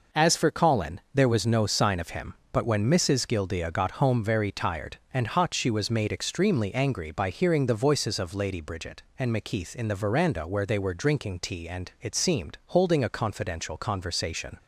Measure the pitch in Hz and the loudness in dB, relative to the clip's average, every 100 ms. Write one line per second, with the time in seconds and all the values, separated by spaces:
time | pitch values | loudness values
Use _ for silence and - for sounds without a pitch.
0 | _ 151 165 - 165 - 165 127 78 85 | _ 2 4 4 2 4 4 4 0 -8
1 | _ 135 131 113 113 113 107 - 110 92 | _ 4 4 4 4 2 2 2 2 2
2 | 82 - 80 - _ 131 120 107 107 175 | -4 -8 -10 -14 _ -2 0 2 4 4
3 | - 131 - 110 92 92 85 87 92 - | 4 0 2 -2 0 -2 -2 -2 -2 2
4 | 135 123 104 110 101 - 101 80 - - | 2 2 2 0 0 -2 -4 -2 -8 -14
5 | _ 131 107 - 175 - 127 107 101 113 | _ -4 0 0 0 0 0 0 0 0
6 | 107 98 - - 202 147 101 123 139 104 | 0 -2 -4 0 2 2 0 0 -2 -2
7 | 78 76 95 - 180 160 127 110 135 143 | -6 -4 -4 0 2 4 2 2 2 2
8 | 117 101 90 98 101 92 73 82 82 80 | 0 -4 -4 -2 -4 -4 -8 -10 -10 -14
9 | - - 127 113 - 107 87 - 110 95 | -20 -4 -2 -2 -2 -6 -6 -6 -4 0
10 | 104 123 175 87 80 101 101 107 95 87 | 2 2 2 0 -2 -2 0 0 0 0
11 | 147 151 107 90 - 90 82 90 90 _ | 0 0 -2 -6 -6 -8 -6 -8 -10 _
12 | 113 - - 143 78 - _ 175 185 160 | -6 -2 0 0 -4 -14 _ 2 4 2
13 | 113 - 110 - 95 82 - 78 - 98 | 2 -2 -4 -2 -6 -6 -8 -6 -4 -2
14 | 90 - 87 80 - - | -2 -4 -4 -6 -10 -14